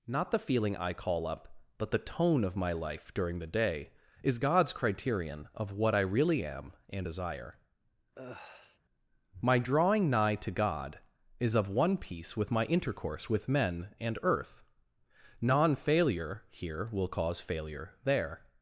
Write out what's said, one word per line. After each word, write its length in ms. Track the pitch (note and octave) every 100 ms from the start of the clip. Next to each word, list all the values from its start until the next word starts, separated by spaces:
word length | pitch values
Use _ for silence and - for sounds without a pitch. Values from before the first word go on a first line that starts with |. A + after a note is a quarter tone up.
| -
Not 240 | C3 F3+
the 80 | A3
feeling 360 | - B2 G#2+
I 180 | G2 F2
call 340 | F2 G2 E2+ D#2+
up, 340 | D#2+ - - - _
but 140 | A2
the 80 | A2+
tone 440 | - - F3 D3+
of 120 | F#2+
my 160 | F#2+ F2+
life 420 | E2+ D#2 D2+ -
during 260 | - F2 F2
the 80 | D#2+
day, 440 | G#2+ A2 D#2 C#2+ - _ -
is 160 | C#3+ A#2+
God's 360 | C#3 F3+ E3
criterion 760 | - A#2 G2 C3+ G#2 D#2+ D2 -
of 180 | - G2+
what 220 | G2+ A2
I 60 | G#2
really 440 | F#2+ G#2+ E3 D3+
am 280 | D#2 C2+ C#2 - -
and 180 | G2+
desire. 560 | F2 E2 F2 C#2+ A#1+ - _ _ _ _ _ - B2+ - - - - _ _ _ _ _ _ -
My 160 | A#2+ B2+
drawing 520 | B2 D3 F3 G#3+ E3
nigh 260 | A#2+ G#2+ G#2+
to 140 | -
God 500 | F#2 G#2+ D#2 C#2 - - _ _ -
is 140 | A#2+
of 140 | A2+ G2
one 300 | G2+ E3+ G3
piece 380 | - E2+ E2 -
with 140 | G2+
my 160 | A2+ A2+
intercourse 640 | E3+ - - E2 D2+ -
with 180 | G#2+ -
men 460 | C#3+ G2+ E2+ F#2+ -
and 180 | A2+ A2
earth; 420 | F#3 - - - _ _ _ _ _ _ - -
non 360 | A#2 C#3 D#3+ C#3
failure 680 | - D#3 D#3+ E2+ D#2 G2+ _
here 360 | - F2 D#2 A2
will 160 | G2+ F2+
cause 320 | - E2 F2
failure 560 | - E2 D#2 D2 D#2 _
there. 440 | C3+ C3+ D#2 E2 - _